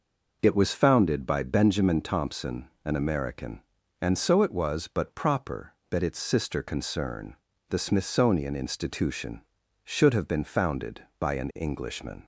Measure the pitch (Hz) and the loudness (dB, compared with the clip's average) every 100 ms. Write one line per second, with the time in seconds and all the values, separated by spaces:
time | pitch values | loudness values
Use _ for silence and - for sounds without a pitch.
0 | _ _ _ _ 107 98 95 - 139 127 | _ _ _ _ 4 6 2 4 6 6
1 | 87 73 64 73 65 101 107 98 95 80 | 4 2 -2 -2 0 4 4 4 4 2
2 | - 90 71 - 69 62 65 _ 76 73 | 0 -2 -2 -6 -6 -8 -10 _ -4 -2
3 | 76 76 64 - 58 57 _ _ _ _ | 0 -2 -4 -8 -12 -12 _ _ _ _
4 | 87 92 - 180 214 92 78 78 - - | -2 0 2 2 2 0 -2 -4 -4 -6
5 | 76 - 156 139 - 57 - _ _ 87 | -6 -4 -2 -2 -6 -10 -12 _ _ -2
6 | 85 - - 120 - 76 - 73 - - | -2 -4 -2 0 0 -6 -4 -6 -4 -6
7 | 67 55 52 - _ _ _ 92 - 98 | -6 -8 -12 -16 _ _ _ -4 2 0
8 | - - 123 87 69 71 65 - 82 - | 2 2 4 2 0 -4 -6 -6 -6 -2
9 | 78 - 58 57 _ _ _ _ - - | -2 -2 -10 -12 _ _ _ _ -12 4
10 | 147 117 80 76 73 113 87 69 57 55 | 4 4 0 -2 0 0 0 -2 -6 -12
11 | - _ 76 69 67 - 78 67 62 - | -20 _ -4 -2 -6 -4 -6 -4 -8 -10
12 | 60 50 | -12 -14